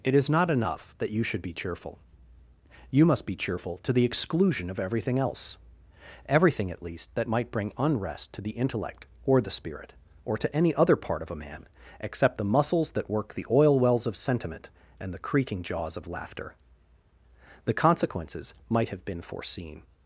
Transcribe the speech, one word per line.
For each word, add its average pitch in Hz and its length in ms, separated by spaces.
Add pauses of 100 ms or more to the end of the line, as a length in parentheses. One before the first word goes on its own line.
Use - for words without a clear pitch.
It 131 120
is 139 160
not 165 180
enough 107 500
that 107 120
you 110 140
should 92 180
be 87 100
cheerful: - 460 (880)
you 143 160
must 156 200
be 98 100
cheerful 87 460
to - 100
the 123 140
exclusion 131 680
of 98 80
everything 113 400
else - 380 (720)
everything, 139 440
at - 140
least, 85 300
that 113 120
might 113 240
bring 104 260
unrest 120 540
to - 100
the 107 120
intellect 117 540 (180)
or 131 160
the 107 100
spirit - 440 (300)
or 110 120
to - 180
any 165 180
other 165 220
part 80 260
of 87 120
a 76 80
man 73 240 (340)
except - 400
the 101 160
muscles 151 380
that - 180
work 104 240
the - 180
oil 143 280
wells 123 280
of 110 100
sentiment 92 520 (320)
and 92 140
the - 100
creaking 113 380
jaws 82 340
of 85 100
laughter. - 500 (1080)
The 117 80
consequences 98 800 (160)
might 113 220
have 95 160
been 85 160
foreseen. - 640 (200)